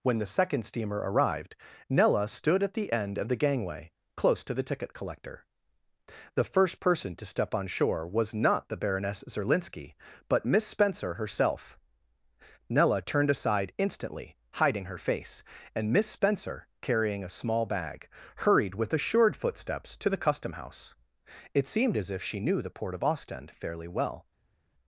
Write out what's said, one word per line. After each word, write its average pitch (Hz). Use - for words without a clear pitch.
When 120
the 107
second 165
steamer 104
arrived 98
Nella 135
stood 180
at 196
the 214
end 101
of 107
the 123
gangway, 101
close 139
to 120
the 127
ticket -
collector. -
The 123
first 190
person 139
to -
step -
on 98
shore 90
was 101
not 127
the 107
Baroness 98
Zerlinski, 98
but 127
Miss 170
Spencer 185
herself! 107
Nella 117
turned 147
aside 104
instantly, -
hiding 107
her 92
face, -
and 107
Miss 208
Spencer, -
carrying 110
a 90
small 113
bag, 82
hurried 135
with 107
assured 220
footsteps -
to -
the 95
Custom -
House. -
It 139
seemed 226
as 95
if 95
she -
knew 135
the 90
port 92
of 87
Ostend 95
fairly 85
well. 98